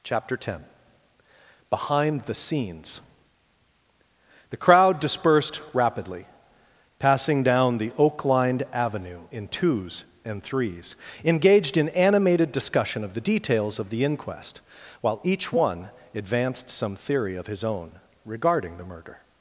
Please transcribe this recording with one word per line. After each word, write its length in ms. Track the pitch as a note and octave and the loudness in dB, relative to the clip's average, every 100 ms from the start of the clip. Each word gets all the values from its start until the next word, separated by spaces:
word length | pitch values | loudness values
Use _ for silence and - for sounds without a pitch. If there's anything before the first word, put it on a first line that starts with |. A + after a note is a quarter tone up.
CHAPTER 320 | - A#2 - | -4 -4 -4
ten 320 | B2+ - E2+ - _ _ _ _ _ _ _ _ _ _ | -6 -6 -8 -14 _ _ _ _ _ _ _ _ _ _
BEHIND 540 | - - D3 D3+ D3 | -6 0 0 0 -2
THE 120 | G#2+ | -4
SCENES 680 | G#2+ - D3+ G#2+ D#2+ - - - _ _ _ _ _ _ _ _ _ _ _ _ _ _ | -6 -4 -4 -4 -8 -14 -16 -18 _ _ _ _ _ _ _ _ _ _ _ _ _ _
The 80 | - | 0
crowd 440 | - F3+ F#3+ D#3+ | 8 8 8 4
dispersed 580 | D3 - E3 D#3 C#3 - - | -2 0 4 4 2 -10 -4
rapidly, 540 | B2+ A#2+ - F#2+ F2+ - _ _ _ _ _ _ _ | 0 2 0 -10 -12 -14 _ _ _ _ _ _ _
passing 440 | C#3 C3+ - C#3+ | 2 2 2 2
down 360 | B2+ B2 B2+ A#2+ | 4 4 2 0
the 140 | A2 - | -4 2
oak 260 | D3+ D3+ | 2 2
lined 420 | C#3 B2+ B2+ B2+ C3 | 0 2 2 -2 -4
avenue 480 | B2 A#2+ G#2 F2+ F2 E2+ | -2 -2 -4 -10 -14 -14
in 160 | A#2+ G2+ | -12 -10
twos 580 | - F3 A#2 F2+ - - _ | -2 0 0 -4 -14 -18 _
and 200 | A#2 G#2 | -12 -10
threes, 540 | - C3+ A#2 F2 E2+ - - - | -6 -2 -2 -6 -16 -16 -18 -4
engaged 540 | D#3+ E3 F3+ G3+ D#3 E3 | 0 4 6 6 4 0
in 100 | D3+ | 2
animated 640 | F3 F#3 G3+ F#3+ F3 E3 | 2 4 4 4 4 2
discussion 520 | C3+ - C3+ G#2 A#2 | 0 0 0 0 -4
of 120 | G#2 | -6
the 60 | G#2 | -4
details 580 | C#3+ G#3+ - A2+ G#2+ G2+ | 0 0 2 0 0 -4
of 100 | G2 | -6
the 160 | A2+ | -2
inquest, 560 | C#3 D3 - D#2 - - _ - - - | 0 -2 -6 -12 -14 -16 _ -20 -20 -4
while 180 | A2+ A2 | -2 0
each 280 | F3+ F#3+ - | -2 -2 0
one 380 | A#3+ C#3 E2+ F#2+ - - | 2 2 0 -12 -18 -10
advanced 560 | A2 G2 A#2+ B2+ A2+ - | -10 -2 0 0 -4 -8
some 260 | - G#2+ | -4 -4
theory 400 | G2 - C#3 G2+ | -6 -2 -2 -2
of 120 | F#2 F2 | -6 -8
his 160 | G2+ | -6
own 300 | A2 G2+ E2+ F2+ _ _ | -4 -4 -8 -18 _ _
regarding 540 | A2 A2 E3 E3+ F2+ F2 | -14 -2 0 0 -4 -12
the 80 | |
murder. 360 | F2+ E2 - - _ _ | -14 -14 -18 -20 _ _